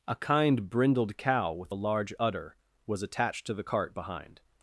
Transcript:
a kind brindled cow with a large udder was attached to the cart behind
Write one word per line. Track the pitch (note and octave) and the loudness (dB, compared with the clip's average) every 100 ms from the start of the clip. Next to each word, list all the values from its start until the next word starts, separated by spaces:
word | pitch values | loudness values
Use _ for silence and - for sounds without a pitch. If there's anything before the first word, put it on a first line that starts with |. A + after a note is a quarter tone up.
| - | -4
a | |
kind | A#2 - D3 D3+ B2+ F#2+ | -6 2 4 6 4 2
brindled | A#2 C3+ B2+ G#2+ - | 2 4 4 0 -2
cow | C3+ C3 F2 | 0 2 0
with | D#2+ - | -4 -8
a | |
large | G2 G#2 G#2+ G#2 - | -4 0 0 -2 0
udder | A2+ F#2+ D#2 _ _ _ - | -2 0 -10 _ _ _ -6
was | G2+ | -4
attached | G2 - A#2 - - | -4 -2 -2 -2 -6
to | |
the | G#2 | -6
cart | - A2 E2 | -2 -2 -2
behind | - F2 E2 - - _ _ | -6 -8 -10 -12 -20 _ _